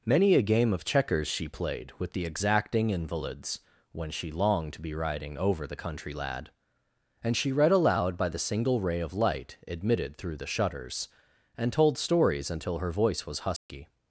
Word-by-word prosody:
Many 185 - +6
a - - +7
game 110 +1 +4
of 90 - -3
checkers 130 - +2
she - - -2
played - - -5
with 90 -1 -5
the 90 - -2
exacting 105 +6 +2
invalids, 85 -6 -4 0.3
when 80 -1 -7
she 80 +2 -5
longed 85 -3 +1
to 75 - -12
be 80 -1 -6
riding 75 -2 -4
over 90 -4 0
the - - -8
country 75 - -7
Lad. 70 -2 -6 0.7
And 115 0 +1
she 140 +2 +1
read 150 +5 +5
aloud 95 - +4
by 90 -1 +1
the 85 0 -6
single 115 +3 +1
ray 85 -2 -1
of 85 -3 -5
light - - -1
admitted 85 - -1
through 80 -2 -7
the - - -9
shutters, - - -2 0.5
and 120 +1 -1
told 155 +1 +4
stories 115 - +3
until 85 0 -4
her 90 -1 -2
voice 105 +2 +1
was - - -4
husky. 70 0 -7
90 Hz, 185 wpm, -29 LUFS, 80-115 Hz, 0.7 s, a